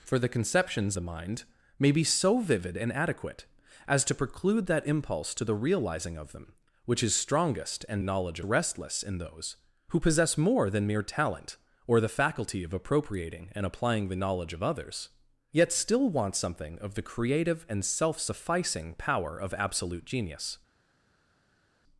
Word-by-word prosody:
For 130 Hz, -, +1 dB
the 125 Hz, 0 st, +1 dB
conceptions 115 Hz, -, +1 dB
the 90 Hz, -, -3 dB
mind 85 Hz, +6 st, -7 dB, 0.4 s
may 140 Hz, +1 st, +7 dB
be 160 Hz, +2 st, +4 dB
so 185 Hz, -, +5 dB
vivid 90 Hz, -, 0 dB
and 115 Hz, +2 st, -2 dB
adequate, -, -, -3 dB, 0.4 s
as 140 Hz, 0 st, +5 dB
to -, -, +2 dB
preclude 190 Hz, -, 0 dB
that 155 Hz, -5 st, +2 dB
impulse 145 Hz, -1 st, -1 dB
to 125 Hz, -, -2 dB
the 110 Hz, -1 st, +1 dB
realizing 105 Hz, -, -1 dB
of 75 Hz, -2 st, -13 dB
them, -, -, -18 dB, 0.3 s
which 120 Hz, 0 st, +2 dB
is 105 Hz, -6 st, +5 dB
strongest -, -, +1 dB
and 100 Hz, -2 st, -3 dB
knowledge 90 Hz, -3 st, -2 dB
restless -, -, 0 dB
in 95 Hz, -3 st, -6 dB
those, 80 Hz, -1 st, -8 dB, 0.3 s
who 170 Hz, -, +2 dB
possess 165 Hz, 0 st, +4 dB
more 210 Hz, +12 st, +4 dB
than 105 Hz, -1 st, 0 dB
mere 105 Hz, 0 st, 0 dB
talent, 105 Hz, -, -2 dB, 0.3 s
(or 115 Hz, -1 st, +6 dB
the 110 Hz, -, -2 dB
faculty 95 Hz, -, 0 dB
of 85 Hz, -, -10 dB
appropriating 95 Hz, -, -2 dB
and 105 Hz, -2 st, -3 dB
applying 110 Hz, +1 st, -1 dB
the 95 Hz, -, -4 dB
knowledge 90 Hz, -3 st, -2 dB
of -, -, -9 dB
others,) -, -, -4 dB, 0.4 s
yet 170 Hz, +2 st, +5 dB
still 230 Hz, +10 st, +4 dB
want 100 Hz, -, -1 dB
something 85 Hz, -3 st, -3 dB
of 100 Hz, -1 st, -10 dB
the 110 Hz, -, -4 dB
creative 160 Hz, +7 st, 0 dB
and 100 Hz, -3 st, -3 dB
self 160 Hz, +10 st, +2 dB
sufficing 160 Hz, -, -1 dB
power -, -, -1 dB
of -, -, -7 dB
absolute 85 Hz, -2 st, -2 dB
genius. 100 Hz, -, -4 dB
110 Hz, 165 wpm, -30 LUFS, 90-155 Hz, 0.4 s, may